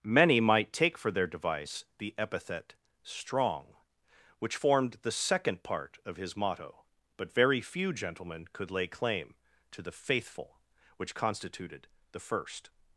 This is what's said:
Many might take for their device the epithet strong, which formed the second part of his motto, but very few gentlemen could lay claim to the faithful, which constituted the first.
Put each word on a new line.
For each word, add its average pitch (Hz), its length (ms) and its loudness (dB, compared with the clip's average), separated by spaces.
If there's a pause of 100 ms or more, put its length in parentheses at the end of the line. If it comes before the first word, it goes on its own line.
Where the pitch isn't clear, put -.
Many 131 360 6
might 110 340 4
take 165 240 2
for 110 140 -2
their 92 160 2
device 80 580 -6 (140)
the 104 180 -8
epithet 95 560 -6 (300)
strong, 110 720 -4 (640)
which 113 160 -4
formed 131 480 4
the 113 100 -2
second - 500 0
part 76 440 -6
of 87 100 -8
his 92 220 -8
motto, 87 460 -4 (340)
but 92 140 -6
very 127 280 6
few 180 320 -4
gentlemen 85 640 -8
could 92 160 -6
lay 92 180 0
claim 101 460 -2 (380)
to - 100 -14
the 85 100 -8
faithful, - 680 -6 (380)
which - 180 -6
constituted 90 720 -4 (240)
the - 80 -10
first. - 500 -8 (260)